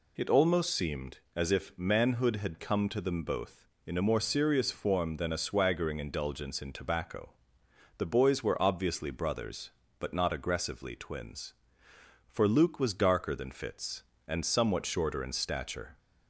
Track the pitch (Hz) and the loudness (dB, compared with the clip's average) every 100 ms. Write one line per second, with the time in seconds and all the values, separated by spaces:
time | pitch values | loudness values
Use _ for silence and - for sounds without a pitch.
0 | _ - 123 123 165 175 165 - 87 69 | _ -8 4 6 6 4 0 -2 -2 -2
1 | 65 - _ 85 85 95 - - 92 107 | -8 -14 _ -2 2 2 2 -4 2 4
2 | 123 120 123 107 101 80 - 101 101 110 | 4 2 0 0 -4 -6 -2 0 2 -2
3 | 90 87 76 65 - - _ _ - 87 | -2 -2 -2 -4 -6 -16 _ _ -6 0
4 | 101 113 - 143 151 143 113 - 104 92 | 2 2 0 0 2 2 0 -2 0 2
5 | 82 78 85 80 - 101 95 87 82 76 | 0 -2 -2 -2 -2 2 2 2 -2 -2
6 | 73 78 73 71 69 - 69 - - 82 | -4 -4 -4 -4 -8 -8 -10 -10 -4 -4
7 | - - 50 _ _ _ _ _ - - | -4 -12 -14 _ _ _ _ _ -20 -8
8 | 87 117 135 139 110 - 95 90 92 - | 0 4 4 4 0 4 2 2 -2 -2
9 | 76 64 80 65 55 55 - _ _ _ | -6 -2 -4 -2 -8 -10 -14 _ _ _
10 | - 87 87 78 87 87 - 69 65 58 | -4 0 0 0 -2 -2 -2 -8 -10 -10
11 | - 73 57 - - _ _ _ - - | -10 -10 -10 -12 -14 _ _ _ -20 -20
12 | - _ _ - 104 120 170 - 127 95 | -20 _ _ 2 4 6 4 4 -2 4
13 | 95 90 - 69 67 - 62 - - - | 4 4 0 -4 -6 -8 -10 -8 -10 -10
14 | _ _ - 82 - - 113 90 - 92 | _ _ -6 -4 0 0 2 0 -2 -2
15 | 80 69 64 - - 71 - - - - | -2 -2 -6 -6 -4 -4 -6 -10 -12 -18
16 | _ _ | _ _